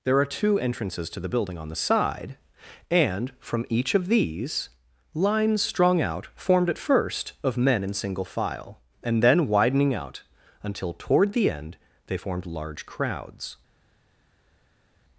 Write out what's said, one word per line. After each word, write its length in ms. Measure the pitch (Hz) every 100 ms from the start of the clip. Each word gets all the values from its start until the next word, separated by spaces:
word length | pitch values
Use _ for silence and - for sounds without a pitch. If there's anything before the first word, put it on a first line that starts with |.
There 140 | - 135
are 80 |
two 320 | 143 - 214 202
entrances 540 | 127 120 98 - 82
to 80 | -
the 100 | 87
building 300 | 123 101 85
on 80 | 78
the 80 |
side, 640 | 80 - 220 85 - - 135 _ _ - - _
and 440 | 175 123 92 127 -
from 280 | - 117 -
each 240 | 117 127
of 140 | 196 175
these, 640 | 226 101 80 135 - - _ _ _ _
lines 480 | 151 196 214 220 214
strung 400 | - - 180 180
out, 260 | 98 82 -
formed 380 | - - 180 175
at 80 | -
first 540 | - 277 - - - -
of 140 | 139 117
men 260 | 131 113
in 100 | 98
single 320 | 101 101 95
file, 540 | 92 - 101 65 - 104 _ _
and 180 | 120 117
then 260 | 117 165 131
widening 460 | 104 117 139 143
out 300 | 107 67 - - _ _ _
until 300 | 104 101 87
toward 400 | 82 - 139 202
the 180 | 233 185
end 260 | 73 78 92 _ _ -
they 100 |
formed 300 | 92 98 90
large 400 | 87 82 78 78
crowds. 720 | - - 131 85 50 - - - _ _ _ _ _ _ _ _ _ _ _ _ _ _ _